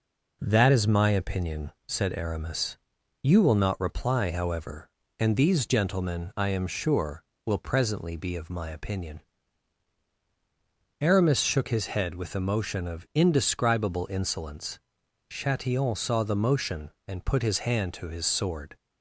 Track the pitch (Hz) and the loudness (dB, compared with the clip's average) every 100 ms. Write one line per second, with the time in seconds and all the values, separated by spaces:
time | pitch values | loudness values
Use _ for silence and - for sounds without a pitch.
0 | _ _ _ _ - 107 131 131 101 104 | _ _ _ _ 2 6 6 6 4 4
1 | 104 101 - 92 85 78 73 _ - - | 4 2 0 -4 -2 -4 -8 _ -10 -4
2 | 95 - 82 80 80 78 - - _ _ | -2 -2 -4 -4 -6 -6 -8 -10 _ _
3 | _ _ 131 202 165 107 95 - 90 - | _ _ 4 6 6 4 2 0 -2 -2
4 | 120 131 92 87 87 82 - 76 - _ | -2 0 0 -2 -2 -2 -6 -12 -16 _
5 | _ _ 110 107 156 180 - 117 98 95 | _ _ 0 4 4 2 2 2 2 -2
6 | 90 87 87 - 98 95 92 - 156 127 | -2 -4 -6 -4 -2 0 -2 -4 0 0
7 | 76 73 _ _ - 101 - 131 117 104 | 0 -8 _ _ -4 -4 0 -2 0 -4
8 | 85 82 90 87 82 90 80 78 - 101 | -6 -6 -6 -6 -6 -6 -6 -8 -6 -6
9 | 82 76 _ _ _ _ _ _ _ _ | -6 -12 _ _ _ _ _ _ _ _
10 | _ _ _ _ _ _ _ _ _ _ | _ _ _ _ _ _ _ _ _ _
11 | 156 190 170 139 - 139 - 113 - 107 | 4 6 6 2 2 0 0 -2 -2 -2
12 | 90 85 87 98 95 110 - 98 87 82 | -2 -4 -6 -2 0 -2 -2 -4 -6 -8
13 | - 151 175 143 - - 120 113 104 87 | -4 4 4 4 0 0 0 2 0 -2
14 | - 95 92 - 78 76 - - _ _ | -4 -2 -2 -4 -8 -10 -12 -14 _ _
15 | _ _ _ - 139 131 131 123 135 107 | _ _ _ -6 -4 -2 -2 0 0 -2
16 | - 113 104 101 113 139 - 82 76 _ | 0 0 2 0 2 0 -2 -8 -10 _
17 | - 92 - 135 113 95 - 120 92 - | -10 -4 0 0 0 -2 -2 -2 -2 -6
18 | 87 82 - - 95 80 71 - _ _ | -8 -4 -4 -2 -2 -4 -10 -18 _ _